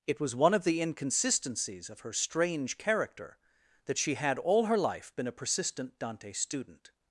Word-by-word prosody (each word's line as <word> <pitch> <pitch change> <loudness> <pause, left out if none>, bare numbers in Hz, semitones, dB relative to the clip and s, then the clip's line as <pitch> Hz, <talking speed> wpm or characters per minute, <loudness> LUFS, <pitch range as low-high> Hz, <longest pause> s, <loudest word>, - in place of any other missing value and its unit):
It 145 - -1
was 140 -5 -2
one 140 +10 +6
of 215 - +3
the 165 -1 +2
inconsistencies 135 - 0
of 110 - -17
her 115 - -11
strange 160 -1 0
character 220 +1 -2 0.5
that - - -3
she - - +2
had - - 0
all 235 - +4
her 225 +1 +3
life - - -2
been 125 - -4
a - - -3
persistent 165 - -2
Dante 110 -3 -9
student. 130 +5 -5
145 Hz, 175 wpm, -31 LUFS, 120-185 Hz, 0.5 s, one